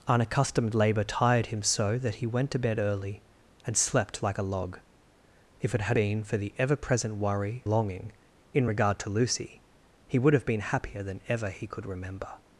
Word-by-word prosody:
Unaccustomed 120 -2 +2
labor 110 -1 +4
tired 120 +2 +3
him 110 -1 -5
so 105 +2 +3
that 120 -5 -2
he 115 - -4
went 125 +4 -1
to 135 - -1
bed 115 -2 0
early 100 0 -3 0.4
and - - -2
slept - - +3
like 100 +1 -1
a 100 - -2
log. 95 -1 -5 0.8
If - - -2
it - - +1
had 120 +4 +1
been 110 -2 +1
for 110 +2 -2
the 100 0 -6
ever 130 +3 +3
present 115 -6 -1
worry 100 +3 -2
longing, 110 -1 -1 0.4
in 140 -5 +3
regard 105 -3 +2
to - - -6
Lucy, 110 +3 0 0.4
he 130 - +1
would 150 +5 +6
have 140 -6 +4
been 110 -4 0
happier 105 -2 -3
than 95 -1 -8
ever 115 -4 -1
he 110 +4 -10
could - - -10
remember. 95 0 -10
110 Hz, 190 wpm, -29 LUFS, 100-120 Hz, 0.8 s, would